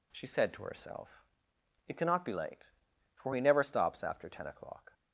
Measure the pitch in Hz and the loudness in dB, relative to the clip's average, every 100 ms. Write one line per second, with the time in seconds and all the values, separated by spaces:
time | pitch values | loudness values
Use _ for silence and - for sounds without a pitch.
0 | _ - 123 - 101 - 95 - - - | _ -14 -2 2 2 0 -10 -10 -10 -12
1 | - - _ _ _ _ _ _ - - | -14 -20 _ _ _ _ _ _ -12 -2
2 | 170 175 175 90 78 - - _ _ _ | 2 2 0 -4 -4 -8 -20 _ _ _
3 | _ _ 131 131 135 143 135 117 85 - | _ _ -4 2 6 6 4 4 2 2
4 | 82 78 - - 73 - - - - _ | -6 -6 -10 -10 -12 -10 -14 -14 -18 _
5 | _ | _